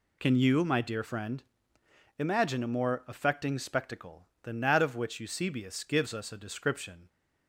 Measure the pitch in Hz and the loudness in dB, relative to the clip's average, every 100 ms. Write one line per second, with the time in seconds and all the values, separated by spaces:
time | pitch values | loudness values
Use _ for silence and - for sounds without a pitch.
0 | _ _ 139 127 131 139 170 123 113 110 | _ _ 4 6 6 4 4 0 0 -4
1 | 110 117 107 135 _ _ _ _ _ _ | -4 -6 -4 -8 _ _ _ _ _ _
2 | _ - 156 214 214 131 120 123 127 123 | _ -4 0 2 0 0 0 0 0 0
3 | - - 143 143 143 139 - 131 - - | -6 0 0 0 -2 -2 -2 -4 -4 -14
4 | 90 80 _ _ - 117 127 156 156 120 | -14 -20 _ _ -10 -2 4 4 4 0
5 | 117 - 110 - 180 131 95 - - 147 | -4 -4 -8 -4 -4 -4 -8 -12 0 0
6 | 143 110 - 107 98 - 147 139 - 87 | 0 -6 -8 -12 -12 -2 -2 -2 -8 -14
7 | 90 _ _ _ | -20 _ _ _